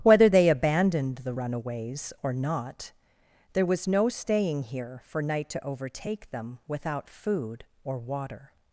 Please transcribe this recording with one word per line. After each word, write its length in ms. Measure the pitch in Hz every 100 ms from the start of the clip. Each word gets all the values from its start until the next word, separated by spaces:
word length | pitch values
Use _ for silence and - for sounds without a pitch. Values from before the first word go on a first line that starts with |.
Whether 260 | 226 214 220
they 200 | 185 175
abandoned 680 | 135 151 156 190 160 131 127
the 180 | 127
runaways 800 | 123 123 120 120 120 113 139 - -
or 100 | 135
not, 600 | 127 139 160 120 - - _ _ _ _ _ _
there 120 | 190
was 200 | 180 180
no 240 | - 190 233
staying 540 | - - 214 190 147
here 380 | 113 131 120 127
for 160 | _ 156
night 280 | 147 151 151
to 160 | -
overtake 680 | 143 135 135 - 208 214 -
them 280 | 123 113 123 -
without 400 | 147 160 143 -
food 560 | - 214 196 113 113 - _
or 160 | 139 131
water. 540 | 117 139 135 110 139 _ _